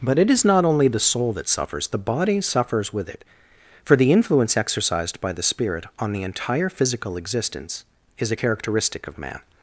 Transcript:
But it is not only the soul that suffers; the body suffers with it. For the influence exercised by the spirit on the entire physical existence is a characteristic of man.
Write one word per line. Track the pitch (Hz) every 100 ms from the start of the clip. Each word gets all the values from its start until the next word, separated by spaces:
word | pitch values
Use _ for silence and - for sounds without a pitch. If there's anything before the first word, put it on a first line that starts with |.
But | 117 139
it | 208
is | 254
not | 208 190
only | 170 151 135
the | 110
soul | - 120 120
that | 95 -
suffers; | - 71 76 -
the | 107
body | 98 127 190 202
suffers | 190 127 120 113 101
with | 107 90
it. | - - _ _ _ _ -
For | -
the | 135 131
influence | 190 226 139 113 -
exercised | 107 - - 85 85 -
by | 95
the | 87
spirit | - - 110 85 87 -
on | 107
the | 101
entire | 95 - - 131 185
physical | - 127 120 104 90
existence | 87 123 - 71 - - _ _ _ -
is | 113
a |
characteristic | 110 123 107 - 107 - - -
of | 82
man. | 69 - _ _